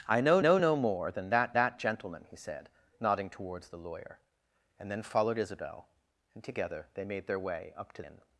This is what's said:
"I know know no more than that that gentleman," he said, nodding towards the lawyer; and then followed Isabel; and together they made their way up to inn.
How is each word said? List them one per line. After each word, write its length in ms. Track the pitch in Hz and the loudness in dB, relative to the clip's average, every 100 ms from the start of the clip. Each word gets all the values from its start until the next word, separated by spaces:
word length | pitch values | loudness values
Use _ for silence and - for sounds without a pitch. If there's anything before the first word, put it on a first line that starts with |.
| - | 2
"I 140 | 113 | 4
know 180 | 139 185 | 6 6
know 180 | 156 185 | 6 6
no 200 | 165 151 | 4 4
more 340 | 120 92 82 | 2 0 -2
than 200 | 95 95 | -4 2
that 260 | 117 120 | 2 4
that 260 | 120 123 - | 2 2 2
gentleman," 460 | 113 110 95 85 - | -2 -2 -8 -12 -16
he 80 | - | -14
said, 320 | - 71 - _ _ _ | -10 -10 -12 _ _ _
nodding 300 | 110 101 98 | 2 2 -2
towards 400 | - 92 90 - | -8 -8 -10 -12
the 80 | 85 | -12
lawyer; 420 | 85 82 - 85 _ _ _ _ _ _ | -10 -10 -12 -20 _ _ _ _ _ _
and 120 | 101 | -6
then 120 | 104 | -6
followed 360 | 110 113 110 113 | 0 2 2 0
Isabel; 480 | 95 95 73 - - _ _ _ _ | -2 -4 -10 -10 -20 _ _ _ _
and 80 | - | -16
together 440 | 123 123 87 80 - | -10 -4 -4 -6 -8
they 100 | - | -10
made 220 | 98 98 92 | -6 -8 -4
their 120 | 98 | -4
way 340 | 95 82 82 78 | -4 -6 -10 -14
up 160 | 104 | -14
to 100 | - | -14
inn. 200 | 73 76 _ | -16 -18 _